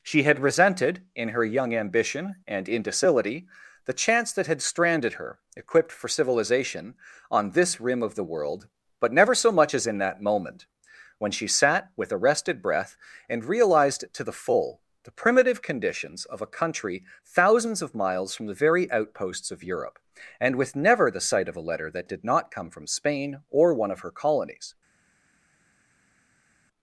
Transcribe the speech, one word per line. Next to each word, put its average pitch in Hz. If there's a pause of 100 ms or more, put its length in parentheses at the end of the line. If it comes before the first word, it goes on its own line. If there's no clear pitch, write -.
She 151
had 143
resented, 170 (100)
in 117
her 117
young 117
ambition 113 (100)
and 95
indocility, 117 (380)
the 131
chance 226
that 185
had 131
stranded 165
her, - (160)
equipped -
for -
civilization, 120 (340)
on 104
this 180
rim 123
of 107
the 101
world, 80 (320)
but 117
never 208
so 233
much 156
as 120
in 104
that 95
moment, 101 (520)
when 104
she 104
sat 147
with 104
arrested 120
breath 90 (320)
and 117
realized 160
to 127
the 110
full - (220)
the -
primitive 247
conditions 90
of 110
a -
country 104 (200)
thousands 220
of 139
miles 95
from 113
the 104
very 160
outposts 107
of 87
Europe, 82 (400)
and 123
with 131
never 175
the 95
sight 95
of 85
a 85
letter 78
that 87
did 92
not 127
come 85
from 76
Spain 143 (100)
or 160
one 107
of 90
her 87
colonies. - (2000)